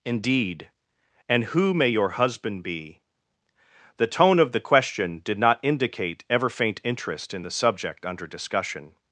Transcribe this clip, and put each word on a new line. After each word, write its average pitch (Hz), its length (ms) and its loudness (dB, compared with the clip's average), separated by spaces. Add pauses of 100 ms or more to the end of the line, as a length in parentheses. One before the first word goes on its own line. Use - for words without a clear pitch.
"Indeed! 117 640 -2 (600)
And 123 160 2
who 190 280 2
may 143 160 4
your 107 220 2
husband 110 540 -2
be?" 82 360 -10 (960)
The 117 100 2
tone 180 320 6
of 143 140 4
the 110 60 0
question 95 640 2
did 104 140 -2
not 117 240 4
indicate 120 680 -4
ever 120 200 2
faint 110 340 -2
interest 117 500 -6
in 90 100 -8
the 87 80 -10
subject 92 560 -2
under 90 200 -8
discussion. 80 680 -6 (180)